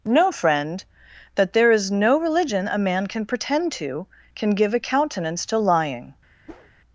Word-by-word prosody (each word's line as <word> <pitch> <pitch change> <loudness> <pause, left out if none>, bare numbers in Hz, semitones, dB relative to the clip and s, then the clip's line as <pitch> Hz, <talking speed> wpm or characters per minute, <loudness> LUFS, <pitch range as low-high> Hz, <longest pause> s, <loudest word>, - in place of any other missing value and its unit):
"Know, 315 - +4
friend, 160 - -1 0.5
that 195 -1 +1
there 230 +1 +6
is 210 -4 +3
no 215 +8 +3
religion 315 - -1
a 205 - -2
man 190 -1 -1
can 215 +2 -6
pretend 290 +8 -2
to 150 +4 -7 0.3
can 210 -2 -1
give 210 +1 +1
a 240 - +2
countenance 205 - -2
to 225 - -1
lying. 160 - 0
205 Hz, 155 wpm, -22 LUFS, 180-250 Hz, 0.5 s, there